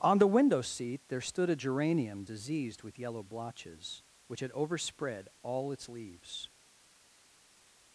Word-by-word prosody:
On 195 - +9
the 205 - +11
window 240 - +7
seat 125 +3 -4
there 130 -1 -2
stood 180 +7 +1
a - - +4
geranium 135 -6 +1
diseased 115 +3 -5
with 110 +1 -13
yellow 120 -2 -6
blotches, 95 -6 -9 0.3
which 120 +1 -8
had 130 -2 -4
overspread 145 - -2
all 130 +3 -2
its 135 - -8
leaves. 105 -7 -10
125 Hz, 135 wpm, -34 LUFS, 110-150 Hz, 0.3 s, the